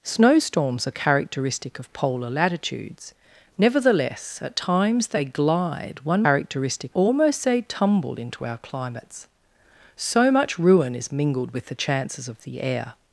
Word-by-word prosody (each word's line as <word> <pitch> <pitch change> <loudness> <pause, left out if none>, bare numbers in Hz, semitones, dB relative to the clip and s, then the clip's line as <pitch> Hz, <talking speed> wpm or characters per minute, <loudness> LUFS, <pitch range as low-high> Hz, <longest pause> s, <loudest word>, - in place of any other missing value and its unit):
Snowstorms 170 - +3
are 135 - -6
characteristic 135 -3 -1
of 130 - -16
polar 125 -3 -3
latitudes; 170 +4 -3 0.4
nevertheless, 250 +5 +2
at - - -9
times 210 +6 +1
they 145 - -1
glide 155 +6 -2
one 175 +7 +1
characteristic 135 -2 -1
almost 280 +10 +3
say 245 -4 +1
tumble 200 -3 0
into 120 +1 -10
our 115 0 -7
climates; 125 -1 -10 0.7
so 240 +3 +3
much 270 -7 +2
ruin 170 -7 +5
is 120 -1 -7
mingled 140 -3 -2
with 125 -1 -8
the 140 - -8
chances 135 -1 -3
of 115 -2 -14
the - - -11
air. 125 -3 -4
145 Hz, 135 wpm, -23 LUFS, 130-205 Hz, 0.7 s, ruin